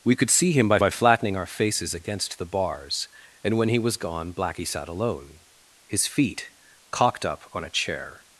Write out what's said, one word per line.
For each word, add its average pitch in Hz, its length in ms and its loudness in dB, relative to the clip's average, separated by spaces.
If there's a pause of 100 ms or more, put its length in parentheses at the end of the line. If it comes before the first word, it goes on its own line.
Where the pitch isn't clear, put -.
We 120 120 6
could 123 160 0
see 180 200 4
him 131 160 4
by 101 120 6
by 95 120 6
flattening 110 480 4
our 92 80 -4
faces 87 480 -2
against 92 440 -8
the 92 80 -6
bars, 85 600 -6 (360)
and 110 140 2
when 113 120 2
he 120 100 2
was 113 160 0
gone 85 380 -6
Blackie 87 340 -4
sat 76 220 -8
alone, 82 500 -6 (480)
his - 180 -2
feet - 460 -2 (400)
cocked - 340 0
up 78 280 -6
on 85 100 -6
a 78 60 -10
chair. - 560 -6 (140)